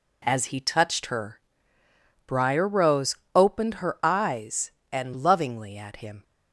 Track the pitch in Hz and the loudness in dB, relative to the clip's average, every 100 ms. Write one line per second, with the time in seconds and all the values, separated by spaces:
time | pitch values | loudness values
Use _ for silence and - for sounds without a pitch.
0 | _ _ - 131 - 135 - 160 165 - | _ _ -2 -2 -2 -6 -2 2 2 0
1 | - 120 104 - _ _ _ _ _ _ | -4 -6 -6 -14 _ _ _ _ _ _
2 | _ _ - 131 127 147 202 202 165 143 | _ _ -4 0 2 2 0 4 4 4
3 | 135 - _ 180 202 - 220 - 180 - | 0 -8 _ 4 6 4 -6 -4 -6 0
4 | 160 185 208 120 110 - - _ _ 131 | 0 0 -2 -4 -8 -8 -8 _ _ -8
5 | 127 127 156 185 139 117 107 101 104 - | -6 0 2 4 2 -6 -12 -12 -14 -14
6 | 107 104 _ _ _ | -16 -16 _ _ _